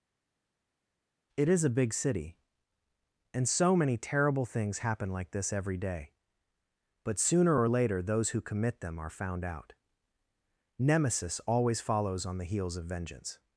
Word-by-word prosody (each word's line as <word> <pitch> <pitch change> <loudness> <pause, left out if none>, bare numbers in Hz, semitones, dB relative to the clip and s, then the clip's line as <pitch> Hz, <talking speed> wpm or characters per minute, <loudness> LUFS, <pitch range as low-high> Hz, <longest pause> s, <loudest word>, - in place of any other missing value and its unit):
"It 145 +1 +3
is 180 -2 +5
a 150 - +4
big 120 -2 +1
city." 85 - -2 0.9
"And 125 +1 0
so 180 +9 +5
many 140 -9 +3
terrible 140 +2 +1
things 105 -3 -3
happen 110 -4 -3
like 95 -1 -7
this 100 0 -2
every 100 -2 -3
day. 90 -5 -6 0.9
But 110 -4 -3
sooner 170 - +6
or 115 -1 +4
later 115 -6 +2
those 110 +3 +1
who 115 - -2
commit 110 +3 -3
them 85 -3 -8
are 80 0 -9
found 90 -1 -6
out. 85 -5 -9 1.0
Nemesis 130 - +2
always 115 0 +1
follows 100 -5 -1
on 90 -1 -6
the 90 -1 -8
heels 95 -4 -3
of 85 -2 -9
vengeance." 85 -8 -8
105 Hz, 150 wpm, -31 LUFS, 90-125 Hz, 1.0 s, sooner